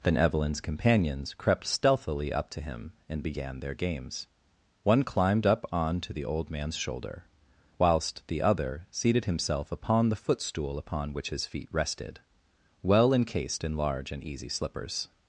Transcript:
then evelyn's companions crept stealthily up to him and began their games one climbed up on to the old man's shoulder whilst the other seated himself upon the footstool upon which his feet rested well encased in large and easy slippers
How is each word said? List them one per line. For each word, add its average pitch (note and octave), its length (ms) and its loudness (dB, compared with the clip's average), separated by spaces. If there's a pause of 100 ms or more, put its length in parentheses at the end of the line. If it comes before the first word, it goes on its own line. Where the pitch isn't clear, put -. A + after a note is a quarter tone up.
then E2+ 140 4
evelyn's D2+ 440 2
companions D#2 720 0
crept - 320 0
stealthily D2 680 0
up D2 180 -2
to - 100 -8
him C2+ 320 -10 (140)
and D#2 140 -4
began C#2 380 -6
their C#2 160 -6
games D#2 520 -6 (560)
one A#2+ 200 6
climbed G2+ 420 2
up F2 260 4
on E2+ 300 0
to - 120 -10
the C#2+ 120 -4
old D#2 240 -2
man's D2+ 260 -4
shoulder - 500 -6 (520)
whilst E2+ 500 4
the D#2+ 140 -2
other D#2 480 0
seated A#2 360 2
himself D#2+ 460 -2
upon A2+ 360 2
the G#2+ 80 2
footstool D2 640 -2
upon D2 360 -4
which C#2 180 -6
his C#2+ 140 -4
feet - 260 -8
rested - 500 -4 (600)
well A2+ 320 6
encased G2+ 500 0
in D#2 120 -2
large C#2+ 360 -2
and C#2+ 120 -8
easy C#2 260 -8
slippers - 600 -6 (180)